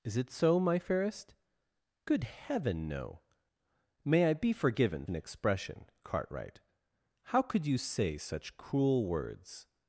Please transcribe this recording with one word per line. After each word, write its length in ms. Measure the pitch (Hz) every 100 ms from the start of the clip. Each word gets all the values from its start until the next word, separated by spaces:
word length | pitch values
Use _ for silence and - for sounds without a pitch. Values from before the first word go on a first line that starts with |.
Is 140 | 117 110
it 120 | 127
so, 300 | - 165 175
my 200 | 185 175
fairest?" 560 | - 185 202 - - _ _ _ _ _ _ _
"Good 180 | - 285
Heaven, 640 | 123 - - 269 131 82 80
no! 320 | 69 58 50 _ _ _ _ _ _ _ _
May 220 | 143 160
I 80 | 170
be 180 | 156 240
forgiven 540 | 220 - 113 117 78 73
an 60 |
expression, 720 | 82 - - 107 98 - - - _
Cartwright! 580 | - 80 - 67 50 - _ _ _ _ _ _ -
How 120 | 247
could 240 | 262 214
you 140 | 147 131
say 380 | - - 92 76
such 400 | - - - -
cruel 500 | - 139 139 131 98
words?" 600 | 82 60 50 - - - _